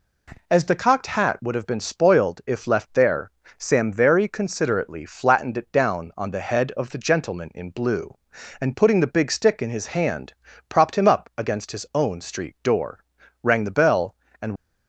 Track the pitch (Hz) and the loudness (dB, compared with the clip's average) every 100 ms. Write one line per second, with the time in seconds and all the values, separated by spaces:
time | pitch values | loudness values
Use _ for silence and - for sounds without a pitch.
0 | _ _ - - _ 175 175 175 240 262 | _ _ -20 -20 _ 2 2 0 2 2
1 | - - 180 - 117 120 104 113 - - | 0 -2 0 -2 -4 -4 -4 -6 -6 2
2 | 170 170 95 87 - 120 - 107 - - | 4 6 2 -4 -6 -6 0 0 0 2
3 | 123 78 - _ - _ - 131 110 101 | 2 2 -6 _ -20 _ 0 2 2 2
4 | 127 170 208 - 196 - 143 101 - 80 | 4 4 0 -4 -8 -4 -2 -2 -4 -10
5 | 73 - 123 127 131 117 - 139 123 90 | -14 -2 2 2 0 -8 -2 0 0 -4
6 | 82 - 101 92 95 120 131 - 120 131 | -8 -8 -8 -6 -2 -2 -2 -4 -8 -8
7 | - 165 131 87 82 - 90 120 120 104 | 0 0 0 -10 -12 -12 -12 -4 -2 -2
8 | - - _ - - - 131 131 214 202 | -6 -16 _ -20 -20 -6 -6 2 4 4
9 | 143 170 143 - 214 208 117 117 - 170 | 2 0 0 2 0 0 -6 -6 -6 -2
10 | 156 78 65 _ _ - _ 165 160 - | -2 -4 -10 _ _ -20 _ 2 2 4
11 | 196 143 - - 113 104 - 107 - 147 | 2 2 -2 -8 -4 -4 -6 -12 -6 -2
12 | 135 85 - - 85 _ 127 107 67 - | -2 -4 -10 -8 -10 _ 0 0 -2 -10
13 | _ _ _ _ 120 113 104 95 156 101 | _ _ _ _ 0 0 0 2 4 2
14 | 87 _ _ _ 110 98 _ _ | -2 _ _ _ -10 -10 _ _